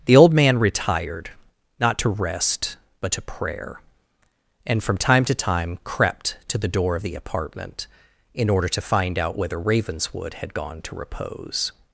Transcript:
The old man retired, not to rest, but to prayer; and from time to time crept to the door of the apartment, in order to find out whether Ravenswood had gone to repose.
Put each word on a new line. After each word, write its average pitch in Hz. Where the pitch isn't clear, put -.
The 127
old 160
man 143
retired, 85
not 117
to 120
rest, 90
but 95
to -
prayer; -
and 110
from 98
time 131
to 131
time 85
crept -
to -
the 101
door 90
of 95
the 87
apartment, 92
in 107
order 92
to -
find 92
out 85
whether 87
Ravenswood 87
had -
gone 76
to -
repose. -